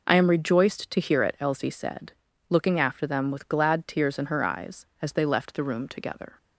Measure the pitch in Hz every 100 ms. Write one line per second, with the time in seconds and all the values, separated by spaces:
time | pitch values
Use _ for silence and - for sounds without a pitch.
0 | - 180 180 170 156 180 202 - - -
1 | - 143 107 - 143 139 131 - - -
2 | 160 _ _ _ _ 170 190 170 135 -
3 | 143 139 139 139 - 151 156 165 - 151
4 | 143 139 143 151 95 82 - - - _
5 | 151 - 151 127 - - 139 117 135 -
6 | - - - _ _